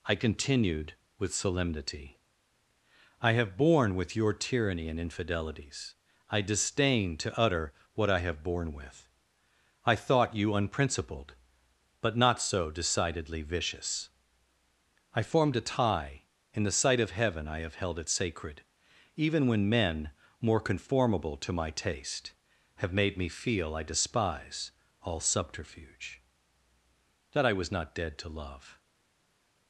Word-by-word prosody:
"I 105 - +3
continued, 100 - +1 0.2
with - - -3
solemnity, 80 -7 -3 1.0
'I 115 -1 +5
have 115 -6 +1
borne 145 - +6
with 90 -1 -4
your 110 -1 +2
tyranny 100 -7 -1
and 80 +1 -6
infidelities. 80 -4 -6 0.3
I 105 -1 +1
disdain 105 - +2
to - - -5
utter 85 -10 +2 0.2
what 105 -2 +1
I 95 - +5
have 85 -4 -4
borne 85 -2 -3
with. 70 -3 -17 0.8
I - - +6
thought 120 -4 +3
you 105 0 +1
unprincipled, 100 - -1 0.7
but 115 0 0
not 120 0 +6
so 85 -9 0
decidedly 85 -1 -1
vicious. 85 +3 -3 1.0
I 115 - +1
formed 150 +4 +3
a 115 - +2
tie, 95 - -1 0.3
in 105 - -2
the 100 - 0
sight 130 +5 +5
of 110 -5 +1
heaven 90 -7 -1
I 80 0 -6
have 80 -1 -8
held 85 -4 -5
it 80 - -8
sacred; - - -2 0.5
even 155 -3 +3
when 105 -3 +3
men, 85 -10 +2 0.3
more 110 -2 +3
conformable 105 - +1
to 85 - -5
my 80 -3 -3
taste, - - -5 0.4
have 90 - -4
made 100 -1 +2
me 90 -2 -2
feel 85 -4 -2
I 80 - -4
despise - - -1 0.3
all - - -6
subterfuge! - - -3 1.1
that - - +3
I - - +6
was 90 -5 -2
not - - -5
dead 80 -2 -5
to 85 - -9
love. 70 -3 -14
95 Hz, 135 wpm, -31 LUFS, 80-115 Hz, 1.1 s, borne